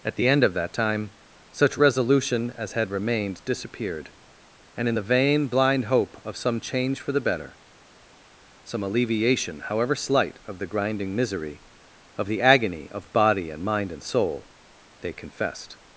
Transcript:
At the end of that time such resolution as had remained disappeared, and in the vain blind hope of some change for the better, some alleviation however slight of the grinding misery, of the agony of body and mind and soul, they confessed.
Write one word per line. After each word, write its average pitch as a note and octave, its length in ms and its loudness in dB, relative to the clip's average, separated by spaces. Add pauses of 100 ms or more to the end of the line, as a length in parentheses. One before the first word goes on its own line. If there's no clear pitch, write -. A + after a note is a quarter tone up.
At G#2+ 120 -6
the A#2+ 120 2
end C#3 160 4
of G2 100 2
that F2 200 -2
time G#2+ 380 -2 (420)
such - 240 2
resolution B2+ 800 4
as A2+ 160 -8
had A2+ 160 0
remained G2+ 540 -2
disappeared, G#2 680 -6 (640)
and A#2+ 100 0
in A#2 80 2
the A2 80 0
vain C3+ 460 2
blind C3 380 2
hope A2+ 380 0
of A2 140 -8
some A#2 240 -2
change C3 400 -4
for - 100 -6
the C3+ 100 0
better, F2 360 -4 (1080)
some - 180 -6
alleviation A2 840 0
however A#2 260 0
slight C3 540 0
of G2+ 100 -10
the F#2 100 -6
grinding G2+ 500 -2
misery, F2 440 -2 (560)
of G2+ 100 -2
the G#2 140 -2
agony A2+ 500 4
of - 200 -10
body G#2 380 4
and D#2 120 -8
mind G2+ 300 -2
and D2 100 -10
soul, E2+ 440 -2 (560)
they F2 100 -6
confessed. - 680 -8 (200)